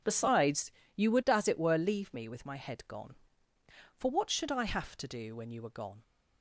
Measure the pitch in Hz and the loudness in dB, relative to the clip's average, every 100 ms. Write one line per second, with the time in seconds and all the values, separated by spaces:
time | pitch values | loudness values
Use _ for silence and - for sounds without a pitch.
0 | - - 269 226 143 147 - _ _ - | -2 0 4 6 4 2 -6 _ _ 0
1 | 214 247 262 214 208 - 165 160 180 208 | 4 4 4 4 2 2 4 4 2 -2
2 | 196 127 113 120 143 139 - 120 - 107 | -4 -8 -10 -10 -10 -10 -10 -10 -10 -12
3 | - 127 _ _ _ _ _ - - _ | -14 -20 _ _ _ _ _ -20 -20 _
4 | 262 302 - - 311 262 220 196 - - | 0 0 0 -2 -2 -2 0 -2 -4 -10
5 | 135 120 110 113 113 117 113 - 104 104 | -10 -8 -8 -8 -8 -8 -8 -8 -8 -10
6 | _ _ _ _ | _ _ _ _